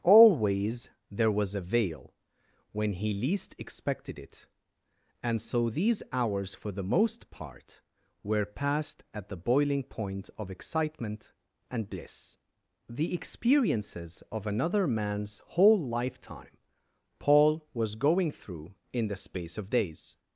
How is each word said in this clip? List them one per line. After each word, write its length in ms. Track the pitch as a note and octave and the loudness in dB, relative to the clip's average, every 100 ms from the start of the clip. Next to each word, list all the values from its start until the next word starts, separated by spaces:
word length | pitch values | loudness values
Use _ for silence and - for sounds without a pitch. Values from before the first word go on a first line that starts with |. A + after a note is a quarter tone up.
Always 840 | F3 G#3+ A3+ D3 G#2 G2 G#2 A#2+ - _ _ | 8 10 10 8 2 2 0 -4 -10 _ _
there 200 | G2+ A2+ | 0 2
was 220 | G2+ G2+ | 2 0
a 80 | G2+ | -2
veil, 540 | F2 A#2 G2 D2 - _ _ _ _ _ _ | 0 0 0 -4 -14 _ _ _ _ _ _
when 220 | G#2 G#2+ | -2 -2
he 200 | F2+ G#2+ | 0 -2
least 400 | G2+ B2 G3 - - | 0 0 -2 -4 -10
expected 580 | - - - C3+ - - | -10 -6 -4 -4 -6 -10
it, 300 | C#2 - - _ _ _ _ _ _ _ | -12 -18 -20 _ _ _ _ _ _ _
and 180 | A#2 A2+ | -2 -2
so 300 | - A#2+ A#2 | 0 0 0
these 320 | A#2+ G#3+ G#3 - | 0 0 0 -4
hours 440 | B2+ A#2 G2 G2 | -2 0 0 -4
for 160 | - G#2+ | -6 -6
the 120 | F#2 | -4
most 460 | F#2 C3+ A3 - - | 0 2 2 0 -12
part 520 | - D2 B1 - - _ _ _ _ | -12 -12 -12 -20 -20 _ _ _ _
were 220 | G#2 G#2+ | -2 0
passed 580 | G2+ - C#3+ D3 D#3 - - | 0 -2 -2 -2 -4 -10 -10
at 160 | G#2+ G2+ | -10 -6
the 80 | F#2 | -6
boiling 460 | A#2 C3+ C#3+ C#3 | 2 2 2 0
point 460 | C3 - G2 G2 - - | -4 -6 -4 -4 -8 -8
of 120 | G2 | -8
excitement 840 | F#2 - D#3+ D#3 - G#2+ G#2+ - _ _ _ _ | -8 -4 -2 -2 -4 -6 -6 -12 _ _ _ _
and 200 | B2 G#2 | -6 -4
bliss. 480 | F#2 C2+ - - - _ _ _ _ - | -8 -10 -12 -12 -14 _ _ _ _ -12
The 240 | A#2+ E3+ | -4 -2
experiences 1080 | F3+ - - A#3 D4 A3 A2+ - - E2+ - - | -2 -4 -2 2 4 4 0 -2 -8 -8 -12 -8
of 160 | A2 G#2 | -6 -2
another 400 | G#2 E3 G3+ F3 | -2 0 0 0
man's 540 | A2 G#2 G#2 G#2 - - | 0 -2 -2 -4 -8 -6
whole 300 | - G3+ G#3+ | 4 4 4
lifetime 800 | C3+ A#2+ B2+ - - - - _ _ _ _ _ _ _ | 0 -2 -4 -6 -14 -14 -14 _ _ _ _ _ _ _
Paul 480 | - D3 D3+ D#3 _ | 4 6 6 2 _
was 220 | A#2+ A2 | -2 -2
going 380 | G#2+ C#3 F3+ E3+ | 0 2 2 0
through 420 | - - E2+ D#2 - _ | -4 -10 -10 -10 -16 _
in 160 | B2 G#2+ | -2 -2
the 80 | |
space 440 | G2 - F#2 E2+ - | -2 -4 -6 -4 -6
of 100 | G2+ | -2
days. 480 | A#2+ F#2 D#2 - - _ | 0 0 -6 -14 -16 _